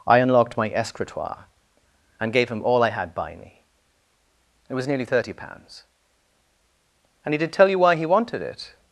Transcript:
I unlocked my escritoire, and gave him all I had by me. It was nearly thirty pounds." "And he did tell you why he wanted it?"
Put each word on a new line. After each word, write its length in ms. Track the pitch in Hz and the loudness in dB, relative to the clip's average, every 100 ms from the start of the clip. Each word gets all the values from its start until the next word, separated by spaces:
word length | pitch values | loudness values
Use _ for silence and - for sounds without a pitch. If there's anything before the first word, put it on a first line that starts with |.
| - | 4
I 100 | 120 | 4
unlocked 400 | 127 127 120 - | 6 4 4 -2
my 120 | 110 | -4
escritoire, 760 | 104 113 - - - 80 - - _ _ _ _ _ _ _ | -4 -6 -8 -10 -8 -12 -12 -20 _ _ _ _ _ _ _
and 140 | 110 | -2
gave 160 | 123 120 | 0 0
him 140 | 110 | -2
all 200 | 117 123 | 0 2
I 60 | 117 | 2
had 240 | 107 90 | -2 -8
by 220 | 90 80 | -8 -10
me. 260 | 82 - _ _ _ _ _ _ _ _ _ _ _ _ | -12 -20 _ _ _ _ _ _ _ _ _ _ _ _
It 40 | |
was 140 | 131 131 | -8 -4
nearly 180 | 139 | -4
thirty 300 | 123 127 - | 0 -2 -2
pounds." 500 | 87 - - - - _ _ _ _ _ _ _ _ _ _ _ _ _ _ | -12 -16 -18 -20 -20 _ _ _ _ _ _ _ _ _ _ _ _ _ _
"And 100 | 147 | -6
he 40 | 151 | -2
did 140 | 160 | -2
tell 160 | - 196 | 4 4
you 100 | 190 | 6
why 180 | 180 165 | 4 4
he 100 | 160 | 0
wanted 360 | 196 233 113 | 0 0 -8
it?" 320 | 69 - - _ _ | -10 -12 -20 _ _